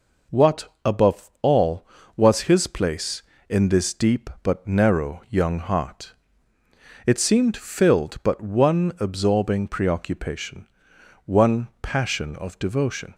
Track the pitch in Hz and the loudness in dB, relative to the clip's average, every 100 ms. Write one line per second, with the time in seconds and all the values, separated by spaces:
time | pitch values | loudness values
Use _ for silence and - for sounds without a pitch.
0 | _ _ _ 117 151 151 - _ 110 104 | _ _ _ 2 2 2 -12 _ -4 4
1 | 104 - - _ 131 139 82 85 _ - | 2 2 -16 _ 2 2 2 -2 _ -20
2 | _ - 110 - - 180 - - 90 78 | _ 4 4 4 2 0 0 -4 -4 -4
3 | - - _ _ _ 98 98 92 87 - | -10 -12 _ _ _ 0 4 2 0 -2
4 | 113 120 - - - 90 - 98 107 85 | 0 0 -6 -6 -4 -4 -2 2 2 2
5 | 73 76 _ 95 85 85 82 92 67 - | -2 -10 _ -2 0 -2 -4 -4 -4 -14
6 | - _ _ _ _ _ _ _ - - | -20 _ _ _ _ _ _ _ -20 -6
7 | - 120 - 226 247 - - - 185 98 | -2 0 2 2 2 -2 -12 2 4 4
8 | 76 - - - 104 107 143 170 175 165 | 0 -4 -4 -4 -4 0 2 2 -2 -4
9 | 98 95 101 104 101 101 101 - 95 85 | -6 -2 0 0 0 -2 -4 -2 -2 -2
10 | - 90 - 73 - - - _ _ _ | -6 -8 -8 -10 -12 -16 -20 _ _ _
11 | - _ - 95 113 117 120 _ - 139 | -20 _ 0 4 4 2 -4 _ -6 -4
12 | 120 - 76 76 92 - 95 127 135 - | -4 -6 -8 -10 -12 -6 -4 -2 -4 -6
13 | 85 | -14